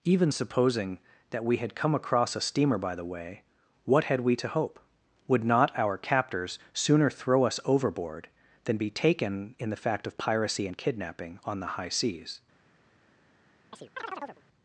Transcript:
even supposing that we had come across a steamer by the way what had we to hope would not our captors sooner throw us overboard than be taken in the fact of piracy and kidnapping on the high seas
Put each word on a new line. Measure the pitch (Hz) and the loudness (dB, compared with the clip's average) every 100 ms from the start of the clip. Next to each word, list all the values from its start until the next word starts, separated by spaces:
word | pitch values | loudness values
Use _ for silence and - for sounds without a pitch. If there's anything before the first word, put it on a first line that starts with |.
even | - 180 170 | 4 4 4
supposing | - 113 - 127 117 95 92 _ _ _ | 2 -2 2 2 2 -4 -8 _ _ _
that | 117 | -4
we | 117 117 | 0 0
had | 117 - | -2 -2
come | 156 | 0
across | 143 - 123 120 - | 0 2 2 2 -2
a | |
steamer | - 143 143 107 | -4 2 2 2
by | 92 87 | -2 -6
the | 85 | -8
way | 87 85 101 _ _ _ _ | -8 -10 -14 _ _ _ _
what | - 139 | 2 2
had | 147 131 | 4 0
we | 123 120 | 2 0
to | 117 | 0
hope | 160 143 - _ _ _ _ - | -2 -4 -8 _ _ _ _ 0
would | 127 | 2
not | 113 120 143 - | 4 4 4 2
our | 107 95 | -2 -2
captors | - 135 - 92 90 - - | 0 0 2 -6 -6 -10 -12
sooner | - - 151 143 | -6 4 4 4
throw | - - 131 | 0 2 4
us | 120 - - | 2 0 0
overboard | 135 123 90 85 78 - _ _ _ - | 2 2 -2 -8 -10 -14 _ _ _ -4
than | 110 | -2
be | 107 | -2
taken | - 160 170 107 98 104 - | 2 2 2 -2 -4 -8 -8
in | 110 | -6
the | 101 | -4
fact | 120 104 104 | -2 -4 -6
of | - | -6
piracy | - 110 107 - 98 | -2 0 0 -2 -6
and | 90 | -4
kidnapping | 151 113 85 80 85 92 - | -4 -4 -8 -10 -14 -10 -8
on | 101 | -8
the | 90 - | -6 -8
high | 90 | -6
seas | - 123 82 - - _ _ _ _ _ _ _ _ _ _ _ _ _ - 147 523 453 370 277 - _ _ | -4 -4 -6 -12 -16 _ _ _ _ _ _ _ _ _ _ _ _ _ -20 -16 -14 -12 -12 -12 -16 _ _